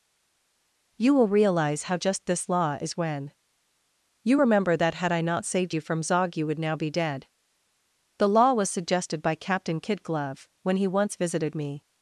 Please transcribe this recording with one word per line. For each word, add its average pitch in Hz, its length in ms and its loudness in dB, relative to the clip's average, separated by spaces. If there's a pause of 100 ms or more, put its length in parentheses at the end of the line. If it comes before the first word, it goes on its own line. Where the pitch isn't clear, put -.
(960)
You 269 200 4
will 240 120 6
realize 180 560 2
how 180 140 -2
just 196 300 -4
this 180 240 -4
law 170 320 0
is - 160 -6
when 147 340 -6 (920)
you 262 160 2
remember 202 380 4
that 165 200 0
had 170 160 -2
I 170 100 0
not 165 240 -2
saved 180 280 -2
you 160 80 -2
from 160 220 -4
Zog, 180 340 0
you 156 100 -2
would 151 120 -4
now 160 180 -2
be 156 140 -4
dead. 147 380 -4 (920)
The 208 100 4
law 233 260 6
was 202 160 0
suggested 180 520 -4
by 160 140 0
Captain 185 440 -4
Kid 208 220 -4
Glove, 143 460 -6 (160)
when 185 140 0
he 196 100 0
once 196 280 0
visited 165 380 -2
me." 143 300 -8 (180)